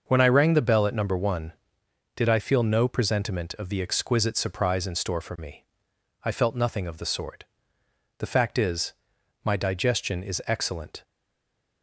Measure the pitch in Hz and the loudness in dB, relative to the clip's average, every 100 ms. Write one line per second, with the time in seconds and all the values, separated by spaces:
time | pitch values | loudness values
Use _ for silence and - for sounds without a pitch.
0 | _ 127 127 131 160 156 120 110 104 107 | _ 4 6 6 6 4 4 4 4 0
1 | 101 92 101 87 80 - _ _ _ _ | -2 0 0 -2 -6 -12 _ _ _ _
2 | _ - 117 113 - 131 113 110 127 - | _ -2 2 2 2 2 4 2 2 0
3 | 107 104 98 92 85 - 95 98 92 - | 0 0 -2 -4 -6 -8 -4 -4 -2 -4
4 | - 120 110 - 104 - 95 92 92 85 | 0 0 0 -2 -6 0 0 0 -2 -4
5 | - 85 - 85 76 - _ _ _ _ | -2 -4 -4 -10 -10 -14 _ _ _ _
6 | _ _ 117 - 117 123 120 104 90 80 | _ _ -6 0 0 0 -2 -2 -6 -6
7 | 85 - 76 - - _ _ _ _ _ | -6 -6 -8 -12 -20 _ _ _ _ _
8 | _ _ 107 131 117 - 98 85 - _ | _ _ -2 0 0 0 0 -2 -6 _
9 | _ _ _ _ 110 101 95 95 123 117 | _ _ _ _ -2 0 0 0 0 0
10 | - 90 98 92 - 113 - 85 78 - | -4 -6 -4 -6 -4 -4 -4 -6 -10 -16
11 | _ _ _ _ _ _ _ _ | _ _ _ _ _ _ _ _